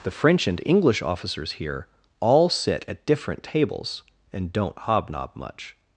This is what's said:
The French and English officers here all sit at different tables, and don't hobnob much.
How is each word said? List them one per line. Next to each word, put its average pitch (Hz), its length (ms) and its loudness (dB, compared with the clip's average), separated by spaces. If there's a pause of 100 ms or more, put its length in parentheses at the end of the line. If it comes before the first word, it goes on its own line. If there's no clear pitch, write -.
The 92 80 -4
French 160 360 4
and 90 180 0
English 160 380 4
officers 78 500 -4
here 71 320 -6 (340)
all 147 300 4
sit - 380 -2
at - 180 -10
different - 380 0
tables, - 600 -4 (280)
and 92 200 -6
don't 101 260 -2
hobnob 78 580 -2
much. - 420 -14 (180)